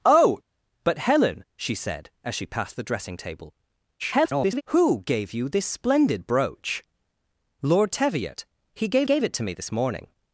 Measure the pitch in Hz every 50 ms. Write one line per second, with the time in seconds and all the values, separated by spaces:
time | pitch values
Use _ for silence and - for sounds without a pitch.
0 | _ 220 285 330 320 170 107 - _ _ _ _ _ _ _ _ _ 165 160 156
1 | - 233 277 311 233 117 80 90 - _ _ - - - 113 - - 101 80 73
2 | 76 - _ _ _ 120 110 - 95 - - 117 101 - - - 117 - 120 101
3 | - 104 90 87 - 92 80 - 78 78 _ _ _ _ _ _ _ _ _ _
4 | - - - 262 311 - - 277 262 196 240 269 - - - 339 359 285 160 104
5 | - - 131 110 104 92 - 117 123 139 - 196 185 - - - - 240 269 302
6 | 294 208 123 92 85 - 120 131 135 90 - _ - - - - _ _ _ _
7 | _ _ _ _ _ _ _ _ _ _ _ _ - 139 165 196 214 202 - -
8 | 269 285 196 139 92 73 - - - _ _ _ _ _ _ - 226 202 214 262
9 | 285 262 277 302 247 - - - 113 98 87 - - - 110 113 127 131 110 -
10 | - _ _ _ _ _